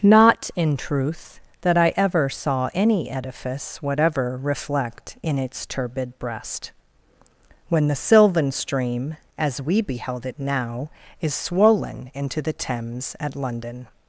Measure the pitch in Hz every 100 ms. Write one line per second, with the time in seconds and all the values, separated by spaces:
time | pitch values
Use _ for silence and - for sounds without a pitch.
0 | 202 220 226 - - - 160 139 - 143
1 | 135 165 - - - _ 180 170 170 -
2 | 196 175 135 - 151 131 127 175 220 208
3 | 131 131 127 - 127 135 - - 143 139
4 | 165 156 123 127 139 143 - 143 123 -
5 | - - 160 139 131 - - - 123 127
6 | 127 - 123 110 - - - _ _ _
7 | _ _ _ _ _ _ - 165 147 143
8 | - 220 214 170 139 - - 135 123 120
9 | 139 156 _ - 147 123 135 202 208 120
10 | - 123 127 - 139 139 117 120 147 -
11 | - - 156 - - 175 214 208 123 113
12 | 123 139 139 - 147 151 - 120 117 123
13 | - - 147 139 131 120 120 123 123 _